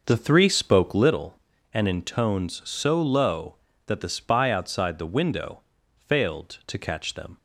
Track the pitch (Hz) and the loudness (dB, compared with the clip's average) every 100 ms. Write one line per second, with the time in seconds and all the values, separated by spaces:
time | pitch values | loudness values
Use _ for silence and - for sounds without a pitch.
0 | - 117 - 160 190 - - 98 87 98 | 2 0 4 6 6 2 4 4 4 2
1 | 135 78 76 _ _ _ _ 113 101 90 | 2 2 -6 _ _ _ _ -2 0 -2
2 | - - 113 98 87 - - - 143 165 | -4 -2 0 0 -4 -8 -10 -4 0 0
3 | 156 135 123 80 - _ _ _ - 107 | 2 2 2 -2 -8 _ _ _ -8 -6
4 | 87 - - 117 131 98 90 - 90 78 | -4 -8 0 0 2 -2 -4 -4 -4 -4
5 | 80 110 175 90 - - _ _ _ _ | -4 -2 0 -2 -8 -14 _ _ _ _
6 | _ 147 98 78 80 - - 104 - 78 | _ 0 0 -4 -14 -20 -12 -8 -6 -6
7 | - - - - | -8 -10 -14 -16